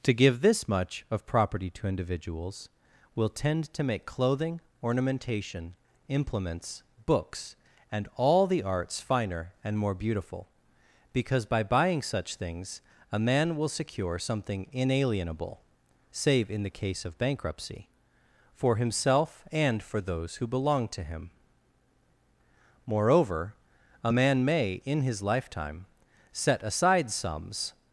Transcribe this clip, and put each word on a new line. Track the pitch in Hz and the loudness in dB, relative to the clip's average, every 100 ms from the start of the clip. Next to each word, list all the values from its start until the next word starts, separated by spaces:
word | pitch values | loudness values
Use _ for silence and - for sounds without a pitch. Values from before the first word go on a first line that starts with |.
To | - | 4
give | 117 135 120 | 6 6 8
this | 185 226 - | 4 4 2
much | 95 92 - - | 0 0 -8 -6
of | 107 - | -6 2
property | 120 104 98 92 | 2 2 0 -6
to | - 101 | -4 -4
individuals | 92 87 90 87 82 87 - - _ _ _ _ | -4 -2 -4 -4 -6 -8 -10 -18 _ _ _ _
will | - 110 | -2 0
tend | - 147 160 151 | 0 0 0 -2
to | - | -2
make | 139 101 - | -2 -2 -4
clothing, | - 127 139 160 170 _ _ | 0 2 2 -2 -6 _ _
ornamentation, | 117 120 131 131 - 107 - 90 85 90 _ _ - | -2 0 0 -2 -2 -4 -4 -10 -12 -14 _ _ -4
implements, | 139 143 107 90 85 - - _ _ | -2 0 -2 -2 -6 -8 -14 _ _
books, | - 131 78 - - - _ _ _ | 0 0 0 -14 -14 -18 _ _ _
and | 107 101 | -6 -6
all | - 131 175 190 | 0 4 4 4
the | 185 | 2
arts | 95 92 87 - | 0 -2 -2 -8
finer | - 127 104 85 85 _ | 0 0 0 -4 -8 _
and | 107 104 | -4 0
more | 104 | 0
beautiful, | 95 107 104 - 92 92 _ _ _ _ _ _ | 0 -2 -2 -4 -14 -14 _ _ _ _ _ _
because | 127 - 131 | -4 0 -2
by | 107 113 | 2 0
buying | 107 123 180 165 | 2 2 4 0
such | - 101 - | -2 -4 -4
things | - 90 85 98 - _ _ _ | -8 -6 -6 -10 -14 _ _ _
a | 107 | 0
man | 113 135 165 | 2 2 2
will | 156 151 | 0 -2
secure | - 156 - 92 87 | -4 -8 -4 -4 -2
something | - 110 - 98 92 | -4 -4 -4 -6 -6
inalienable | 127 131 131 135 101 82 78 85 - _ _ _ _ _ | -2 2 2 2 0 -2 -4 -8 -10 _ _ _ _ _
save | - 151 135 98 | 0 4 4 2
in | 104 | -2
the | 98 | -4
case | - 98 92 | -2 -4 -2
of | 92 - | -6 -2
bankruptcy | 127 139 - - - - - _ _ _ _ _ _ | -2 -2 -6 -8 -12 -14 -16 _ _ _ _ _ _
for | - 127 110 | 0 2 4
himself | 120 - 139 131 156 - - | 2 2 4 4 2 -6 -6
and | 156 147 110 | 0 2 0
for | - 107 | -2 -4
those | 92 82 85 | -2 -4 -4
who | - 117 | -6 -4
belong | 131 139 143 113 | 0 2 0 -2
to | - | -6
him. | 80 80 82 _ _ _ _ _ _ _ _ _ _ _ _ _ _ _ | -8 -8 -10 _ _ _ _ _ _ _ _ _ _ _ _ _ _ _
Moreover, | - 107 107 160 123 82 92 - _ _ _ _ | -2 2 6 6 4 -2 -6 -10 _ _ _ _
a | 117 | 0
man | 120 131 135 | 4 4 4
may | 131 165 107 92 - | 2 2 0 -2 -2
in | 151 | 0
his | 131 104 | 0 -2
lifetime | 101 123 - - 73 78 95 _ _ _ _ | 0 0 -2 -8 -8 -10 -16 _ _ _ _
set | - - 123 | -2 0 0
aside | 107 - 175 185 127 | -2 2 4 4 2
sums | - 92 78 87 101 - _ _ | -4 -4 -6 -8 -8 -8 _ _